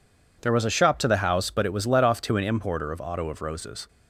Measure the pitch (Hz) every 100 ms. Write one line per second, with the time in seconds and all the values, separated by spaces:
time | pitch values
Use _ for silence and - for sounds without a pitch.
0 | _ _ _ _ 120 117 110 - 175 147
1 | 127 98 92 90 - - 104 101 113 131
2 | 123 117 - 107 98 110 98 82 76 82
3 | 73 87 82 73 78 82 - 57 - _